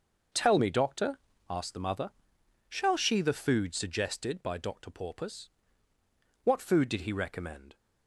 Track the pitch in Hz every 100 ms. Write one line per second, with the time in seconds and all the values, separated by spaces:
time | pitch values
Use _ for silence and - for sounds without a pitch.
0 | _ _ _ - 240 190 107 117 139 -
1 | 208 269 _ _ _ 87 - 92 95 98
2 | 156 _ _ _ _ _ _ - 392 370
3 | - 214 151 - - 120 95 - 95 104
4 | 98 - 117 175 - 87 101 - - -
5 | 90 - 202 - - _ _ _ _ _
6 | _ _ _ _ - 262 - 180 123 104
7 | 104 98 90 - 87 73 69 - _ _